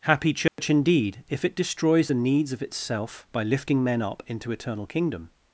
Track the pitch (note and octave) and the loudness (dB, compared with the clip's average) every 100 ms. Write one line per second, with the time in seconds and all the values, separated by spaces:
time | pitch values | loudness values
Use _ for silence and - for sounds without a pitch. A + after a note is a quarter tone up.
0 | - D3 E3 C#3+ D#3+ - - D3+ C#3+ E3+ | -6 -2 -2 -2 -4 -4 0 2 4 2
1 | G#2 - - C3+ B2+ - F3+ - D#3+ E3 | 2 -6 -8 -4 -4 -2 -4 0 4 4
2 | D#3 B2+ B2 C#3+ D3 B2+ C#3 - - A2+ | 4 2 4 2 2 -4 -6 -8 -4 -2
3 | A2 - - A#2 A2 C3+ - C3+ B2+ A#2+ | -4 -8 -6 -2 0 0 4 4 4 2
4 | G2+ - - A#2 A#2 A2+ - G#2+ G2+ D#3 | 0 -4 -8 -6 -4 -4 -4 -4 -2 0
5 | E3+ F#2+ E2 _ _ | 0 0 -10 _ _